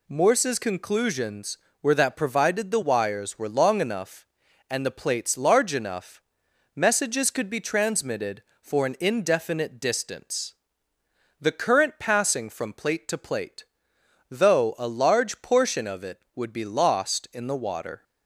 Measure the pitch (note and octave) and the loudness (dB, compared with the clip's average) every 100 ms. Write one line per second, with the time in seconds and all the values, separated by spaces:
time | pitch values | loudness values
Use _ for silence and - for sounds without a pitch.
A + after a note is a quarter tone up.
0 | _ D3 F#3+ A#3+ C4 A#3+ A#3+ F3+ - G#3 | _ 2 4 4 0 -2 -2 -4 -2 0
1 | A#3+ C3+ A2 G#2 G2+ - _ _ C#3+ C#3+ | 0 -2 -6 -6 -12 -14 _ _ 2 4
2 | C3+ - D3 C3+ D3+ F#3 F#3+ A3+ D#3 B2 | 2 2 -2 2 2 0 -2 -2 2 2
3 | G#2+ G#2 G2+ - G#2+ A#2 F3 G#3+ C#3 G2 | 2 -4 -8 -8 -4 2 4 2 -2 -6
4 | G2 - _ _ _ _ _ C3+ C3 - | -10 -16 _ _ _ _ _ -4 -4 -4
5 | D#3 A#2+ - - C#3 A#3+ G#3 C#3 G#2 F#2 | -2 -2 -2 0 4 4 4 -4 -4 -8
6 | - - _ _ _ _ _ - F#3 A#3 | -12 -20 _ _ _ _ _ 0 2 2
7 | C4 C4 C4+ - G3 A3+ - G#3+ G#3+ A3 | -2 -2 -2 -2 -4 -6 -2 0 0 -2
8 | C3+ A2 G2+ G2 _ _ - D3 C3+ C3 | -4 -4 -6 -8 _ _ -2 0 0 0
9 | F#3 A#3 E3 D#3+ - D#3+ D3 B2 B2+ A2+ | -2 0 0 0 0 -4 -4 -4 -4 -4
10 | - F2 _ - - _ _ _ _ _ | -6 -12 _ -8 -8 _ _ _ _ _
11 | _ _ _ _ D3 - - B3+ D4+ _ | _ _ _ _ -4 -2 2 4 4 _
12 | - G#3 G3+ C3+ A2 - A2 - D3+ E3 | 0 0 2 -2 -6 -8 -8 -4 -4 -4
13 | - D3+ - A#2+ F2 - - _ _ _ | -6 -10 -4 -6 -6 -14 -20 _ _ _
14 | _ _ _ B2+ G3 E3 A2+ - A#2+ A#2 | _ _ _ 2 4 6 2 -2 -8 2
15 | C#3 A3 A3+ - - B3 C4 - G#2+ F#2+ | 4 4 0 -8 2 2 4 -2 -6 -8
16 | F#2 F2+ _ - A#2 A2+ G#2 A2+ E3+ G2+ | -10 -12 _ -8 -6 -6 -4 2 2 2
17 | F#2+ - - B2 A#2+ C#3 G#2+ E2+ - - | -2 -6 -8 -10 -8 -6 -4 -6 -8 -14
18 | _ _ | _ _